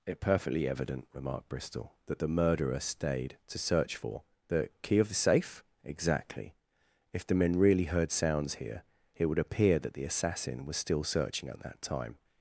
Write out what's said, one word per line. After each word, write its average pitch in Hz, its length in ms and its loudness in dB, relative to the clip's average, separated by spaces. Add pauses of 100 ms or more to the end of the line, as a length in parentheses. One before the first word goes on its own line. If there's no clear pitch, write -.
"It 90 120 -6
perfectly 82 480 0
evident," 65 460 -4
remarked 67 340 -6
Bristol, - 480 -10 (120)
"that - 140 -4
the 78 100 0
murderer 80 500 2
stayed 67 580 -4 (100)
to - 120 -10
search - 380 0
for," 55 300 -8 (240)
"The 82 200 0 (140)
key 107 160 4
of 107 100 4
the 104 60 -8
safe!" - 500 2 (180)
"Exactly. 73 720 -4 (580)
If 92 120 -6
the - 80 0
men 87 240 4
really 95 280 6
heard 82 260 2
sounds 76 460 0
here, 55 260 -10 (320)
it 82 100 0
would 78 140 2
appear 87 400 4
that 64 160 -6
the 67 100 -6
assassin 67 600 -4
was 73 100 -6
still 76 260 -2
searching 69 460 -2
at - 120 -14
that - 200 -14
time." 62 380 -6 (220)